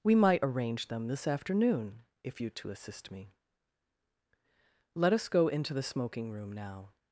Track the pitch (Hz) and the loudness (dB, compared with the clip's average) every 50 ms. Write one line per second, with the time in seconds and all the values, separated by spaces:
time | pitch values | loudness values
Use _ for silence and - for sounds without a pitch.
0 | _ 208 226 220 208 190 185 - - 139 123 127 120 117 117 113 - - 117 113 | _ 6 6 8 8 6 6 4 2 0 0 -2 -2 -2 -4 -4 -6 -6 -6 -4
1 | 113 117 135 135 - 160 143 143 - - 190 202 233 247 208 123 110 104 104 113 | -4 -4 -4 -2 -2 -2 -2 -2 -2 -2 0 2 4 2 2 0 -2 -6 -10 -16
2 | - _ _ _ - 127 - - 120 113 _ - - 107 98 - - - 104 - | -20 _ _ _ -12 -12 -8 -6 -8 -8 _ -8 -10 -10 -10 -10 -12 -14 -14 -14
3 | - - 95 95 98 101 _ _ _ _ _ _ _ _ _ _ _ _ _ _ | -16 -16 -16 -16 -16 -18 _ _ _ _ _ _ _ _ _ _ _ _ _ _
4 | _ _ _ _ _ _ _ _ _ _ _ _ _ _ _ _ _ _ _ 170 | _ _ _ _ _ _ _ _ _ _ _ _ _ _ _ _ _ _ _ 2
5 | 175 180 214 226 - - - 175 165 160 - 151 147 - 143 135 135 - - 139 | 4 4 4 2 0 2 4 4 4 4 2 0 -2 -2 -2 -4 -4 -4 -4 -4
6 | 123 117 - 120 113 113 107 107 104 101 101 104 104 98 98 95 95 98 _ _ | -4 -4 -4 -6 -6 -6 -6 -8 -8 -8 -8 -8 -8 -10 -10 -12 -14 -16 _ _
7 | _ _ | _ _